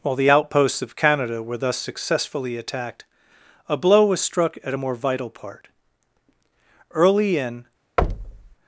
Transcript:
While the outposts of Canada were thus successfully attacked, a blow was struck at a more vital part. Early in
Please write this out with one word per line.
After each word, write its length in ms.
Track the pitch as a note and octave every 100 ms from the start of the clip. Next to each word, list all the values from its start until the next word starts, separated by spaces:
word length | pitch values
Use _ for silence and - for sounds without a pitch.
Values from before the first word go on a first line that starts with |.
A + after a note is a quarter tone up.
While 140 | C#3+
the 160 | C3 C3+
outposts 520 | D3 D3+ C#3+ C#3 -
of 140 | A#2 -
Canada 460 | D#3 D3 A#2+ A#2
were 160 | A2+ A#2+
thus 200 | C3 B2
successfully 760 | - - - E3 - D3 B2+ A#2+
attacked, 480 | A2+ C3 A#2+ - - _ _ _ _ _ -
a 80 | D3
blow 300 | F3+ G#3 G#3+
was 140 | F3+
struck 360 | - - E3 -
at 100 | -
a 40 | C3+
more 180 | C3+
vital 360 | A#2+ C3+ C3 A#2+
part. 380 | - G2+ - _ _ _ _ _ _ _ _ _ _ _ _ _
Early 440 | D#3 F3+ G3+ G#3 D#3+
in 320 | B2+ A#2+ - _ _ - - - - - - _